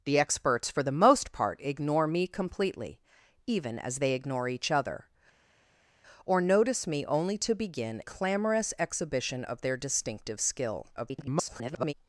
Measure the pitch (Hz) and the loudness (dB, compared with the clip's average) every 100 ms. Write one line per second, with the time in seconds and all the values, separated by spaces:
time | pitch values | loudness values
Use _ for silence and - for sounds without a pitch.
0 | - 143 147 - 139 120 - - 139 143 | 4 4 4 2 2 2 0 -2 0 6
1 | 220 277 - - 104 - 139 139 147 151 | 8 8 2 0 0 0 -6 -2 0 2
2 | 156 170 180 - 185 - 196 - 98 - | 2 2 0 -2 -6 -2 -4 -2 -10 -12
3 | _ _ _ _ - 214 131 113 - 131 | _ _ _ _ -4 -2 -2 -6 -6 -2
4 | 139 127 135 131 123 127 - 147 113 71 | 0 0 -2 -2 -2 -2 0 0 0 -8
5 | - _ _ _ _ _ _ _ _ _ | -12 _ _ _ _ _ _ _ _ _
6 | - - - 185 180 196 233 247 - 147 | -20 -16 0 2 6 6 4 0 -2 -4
7 | - 147 180 208 - 208 214 147 110 110 | 0 0 0 -2 -2 -2 -2 -4 -6 -6
8 | - - 190 196 220 220 214 - 170 - | -10 -4 -2 0 2 0 0 -4 -4 -2
9 | 160 135 - 127 120 120 131 127 139 - | -2 -2 -2 -6 -6 -4 -2 -2 -2 -2
10 | - 107 - 107 - - 120 87 - - | -2 -8 -8 -4 -4 -2 -4 -4 -8 -10
11 | 117 131 131 151 - - 127 156 156 143 | -8 -8 -4 -4 -4 -10 -10 -4 -4 -4